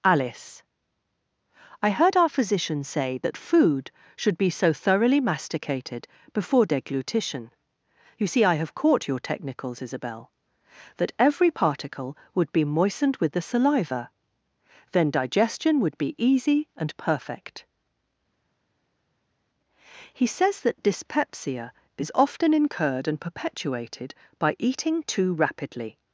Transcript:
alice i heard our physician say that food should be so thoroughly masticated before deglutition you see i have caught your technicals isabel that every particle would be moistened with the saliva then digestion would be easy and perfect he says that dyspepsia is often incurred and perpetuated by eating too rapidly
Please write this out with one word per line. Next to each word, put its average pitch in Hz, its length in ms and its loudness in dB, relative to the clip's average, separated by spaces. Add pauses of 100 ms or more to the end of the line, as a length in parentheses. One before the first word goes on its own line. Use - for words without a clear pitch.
alice 143 600 0 (1200)
i 208 80 4
heard 339 260 4
our 339 120 6
physician 180 540 0
say 131 360 -2
that - 180 -4
food 170 540 2 (240)
should 196 200 0
be 190 140 2
so 170 240 2
thoroughly 226 480 2
masticated 147 880 -6 (260)
before 226 320 4
deglutition 135 840 -4 (680)
you 214 80 0
see 220 200 2
i 180 100 4
have 156 200 -4
caught - 340 2
your 131 100 -2
technicals 131 600 -8
isabel 117 500 -10 (680)
that 175 200 -2
every 294 320 4
particle 143 680 -4 (160)
would 175 200 0
be 156 100 4
moistened 190 540 0
with 156 160 0
the 180 80 -2
saliva 233 680 -2 (840)
then 160 180 4
digestion 220 680 0
would 180 160 0
be 139 200 -4
easy 269 600 2
and - 200 -4
perfect - 680 -6 (2500)
he 247 140 0
says - 340 -2
that - 220 -2
dyspepsia - 880 -4 (240)
is - 180 -6
often 302 380 2
incurred 160 560 0
and 151 100 -4
perpetuated - 960 -8 (240)
by 151 200 0
eating 320 460 -2
too 185 280 0
rapidly 139 640 -4 (160)